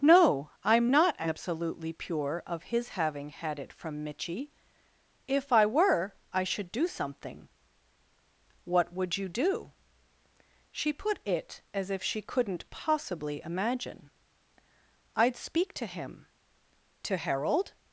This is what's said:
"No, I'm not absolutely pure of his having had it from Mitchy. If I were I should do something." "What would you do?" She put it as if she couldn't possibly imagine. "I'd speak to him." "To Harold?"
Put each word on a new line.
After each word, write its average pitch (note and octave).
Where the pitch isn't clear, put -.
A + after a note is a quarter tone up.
"No, C#4+
I'm A#3
not D#4+
absolutely E3
pure D#3
of E3
his A#3
having D3
had D3+
it B2
from D3+
Mitchy. E3+
If C4+
I A3
were G#3+
I F#3
should F3+
do D4+
something." C#3+
"What F3
would F3+
you G3
do?" A3
She -
put -
it -
as G3
if F#3+
she -
couldn't G3
possibly D3+
imagine. F#3
"I'd A#3+
speak -
to -
him." D3+
"To G3
Harold?" D#3+